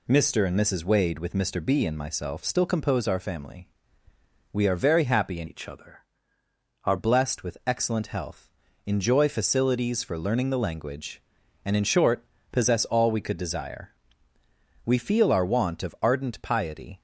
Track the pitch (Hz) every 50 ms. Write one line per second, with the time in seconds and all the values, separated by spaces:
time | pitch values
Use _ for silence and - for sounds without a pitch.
0 | _ - 123 143 131 - - 113 98 90 90 98 107 - 98 85 80 92 107 104
1 | 92 85 80 - 82 85 - 98 92 - - 90 80 123 139 151 110 82 78 76
2 | 73 73 - - 78 71 73 76 - - - 180 180 180 - 165 - 135 131 123
3 | 110 110 95 90 - 104 87 78 71 - - 90 90 _ _ _ _ _ _ _
4 | _ - _ _ _ _ _ _ _ _ - 104 101 98 92 87 117 143 160 170
5 | 151 123 131 110 98 - 90 82 82 80 - - - - 73 - - - - -
6 | _ _ _ _ _ _ _ _ _ _ _ _ _ _ _ _ _ 98 98 90
7 | - 110 120 127 135 127 - - - 90 - - _ 127 123 - - - 113 110
8 | 110 - - 95 78 - - - _ _ _ _ _ _ _ _ _ 101 101 101
9 | 92 110 123 143 151 147 - 113 104 - - 131 135 131 127 120 123 120 120 113
10 | - - 90 80 82 98 110 123 127 135 135 127 117 87 80 80 73 73 71 80
11 | - - - - _ _ _ _ _ _ _ _ _ 98 101 104 101 - - 180
12 | 165 120 120 - _ _ _ _ _ _ - 127 113 123 120 107 - - 110 117
13 | 117 117 110 110 - - 98 85 92 82 85 80 69 71 - - - - _ _
14 | _ _ _ _ _ _ _ _ _ _ _ _ _ _ _ _ _ 120 127 123
15 | - - 202 233 220 160 113 95 92 90 113 127 104 87 82 - - 85 - _
16 | - 117 131 135 135 127 - - - - 123 113 92 78 78 - 64 69 87 -